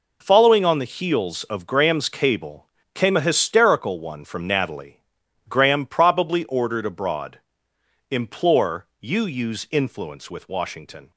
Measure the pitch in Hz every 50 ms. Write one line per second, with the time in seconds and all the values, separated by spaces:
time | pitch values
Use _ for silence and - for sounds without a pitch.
0 | _ _ _ _ _ - 190 220 233 233 226 208 185 170 160 147 127 117 - -
1 | 180 180 156 117 98 87 82 - - _ 107 95 87 - 123 135 151 160 165 151
2 | 135 - - - 147 139 117 90 80 76 76 78 _ _ _ _ _ _ _ -
3 | 185 196 196 165 135 170 156 - - - - 220 233 214 165 127 - 107 92 82
4 | 80 80 76 76 73 - - 87 85 90 98 98 92 78 78 71 69 71 _ _
5 | _ _ _ _ _ _ _ _ _ _ - 127 135 135 143 147 139 _ - -
6 | 165 175 165 180 175 156 170 175 165 - 131 127 120 117 117 113 104 107 87 87
7 | 98 90 80 76 69 67 - _ _ _ _ _ _ _ _ _ _ _ _ _
8 | _ _ 135 123 120 - - - - 175 160 131 104 87 82 87 _ _ _ _
9 | - 110 170 226 226 185 135 123 117 113 113 104 - _ - 147 135 120 _ 104
10 | 92 78 71 69 - - 87 82 - - 92 92 85 - - 82 76 - - 78
11 | - _ _